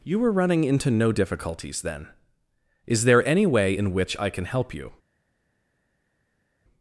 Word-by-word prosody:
"You 185 +8 -2
were 240 -1 +2
running 180 -4 +2
into 140 0 +1
no 115 -1 +2
difficulties 100 -3 -4
then? - - -9 0.8
Is 115 0 +1
there 120 -1 +6
any 190 +8 +3
way 95 - +2
in 100 -1 -3
which 95 -1 -2
I 100 - -2
can 95 -1 -8
help 125 -3 -5
you?" 70 -3 -13
120 Hz, 150 wpm, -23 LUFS, 100-160 Hz, 0.8 s, there